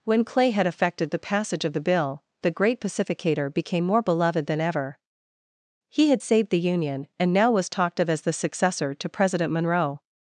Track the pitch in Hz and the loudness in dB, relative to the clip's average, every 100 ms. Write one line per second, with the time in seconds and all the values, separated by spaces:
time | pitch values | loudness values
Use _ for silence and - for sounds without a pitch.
0 | - 220 233 254 254 208 180 - 175 - | 2 0 2 2 2 2 0 0 -2 0
1 | 156 170 - 202 214 165 156 151 156 180 | -4 -4 -2 -4 -2 -4 -2 -2 0 0
2 | 143 143 _ _ 175 165 202 247 196 - | 0 -6 _ _ -4 2 0 0 -6 -4
3 | 196 170 170 147 139 170 - 175 175 220 | -4 -2 0 0 -2 -4 -2 -2 2 0
4 | 226 170 170 165 147 156 160 160 135 139 | 0 2 2 0 -2 -2 0 -2 -6 -10
5 | _ _ _ _ _ _ _ _ _ - | _ _ _ _ _ _ _ _ _ 2
6 | 302 254 - 220 214 175 175 175 151 135 | 4 2 2 2 2 0 0 0 -2 -4
7 | 143 - 180 185 233 214 180 - 175 - | -10 -2 2 4 4 2 -2 -2 -2 0
8 | 170 160 - - 160 - 185 - 143 139 | 0 0 -2 -2 -6 0 -2 0 -6 -4
9 | 175 - 190 180 165 165 170 175 147 143 | -10 0 0 0 0 0 0 0 0 -4
10 | _ _ | _ _